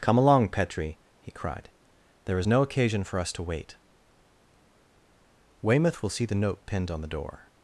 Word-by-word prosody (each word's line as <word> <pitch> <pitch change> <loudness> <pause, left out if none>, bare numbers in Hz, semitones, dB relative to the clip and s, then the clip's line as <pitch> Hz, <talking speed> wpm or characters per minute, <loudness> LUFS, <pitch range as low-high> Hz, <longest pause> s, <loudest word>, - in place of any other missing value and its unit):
"Come 110 +2 +4
along, 130 -4 +7
Petrie!" 80 -2 -3 0.2
he - - -17
cried; - - -9 0.6
"there 95 - -1
is 90 - -1
no 120 +5 +6
occasion 120 -7 +1
for 95 -1 -4
us 90 - -2
to - - -8
wait. 85 -3 -8 1.9
Weymouth 150 +10 +3
will 105 - -2
see 120 - -1
the 105 - -4
note 100 -2 -1
pinned 95 -4 -3
on 80 -2 -6
the 80 - -9
door." 80 -1 -10
100 Hz, 175 wpm, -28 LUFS, 90-120 Hz, 1.9 s, along